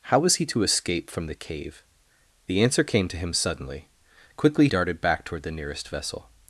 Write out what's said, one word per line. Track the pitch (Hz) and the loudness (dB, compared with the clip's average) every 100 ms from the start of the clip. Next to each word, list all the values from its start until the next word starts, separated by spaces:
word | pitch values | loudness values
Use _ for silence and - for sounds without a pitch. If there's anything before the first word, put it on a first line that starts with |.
How | - 127 | 4 2
was | 175 | 4
he | - 156 | 2 0
to | 120 | 2
escape | 95 - - 85 - | 2 0 0 -4 -4
from | - 82 | -8 -6
the | |
cave? | - - 78 - - _ _ _ _ _ _ - | -8 -10 -10 -10 -14 _ _ _ _ _ _ -2
The | 92 | 2
answer | 120 - | 4 2
came | 151 107 90 | 2 0 0
to | 80 | -4
him | 87 | -4
suddenly. | 82 90 73 67 71 - _ _ _ - | -2 -2 -4 -8 -12 -16 _ _ _ -20
Quickly | - 151 151 147 | 2 2 6 4
darted | 92 87 82 | 4 0 0
back | 85 78 | 0 0
toward | - 85 | -4 -8
the | 80 | -6
nearest | 80 73 73 - | -8 -8 -10 -8
vessel. | 71 - - - _ | -8 -8 -10 -14 _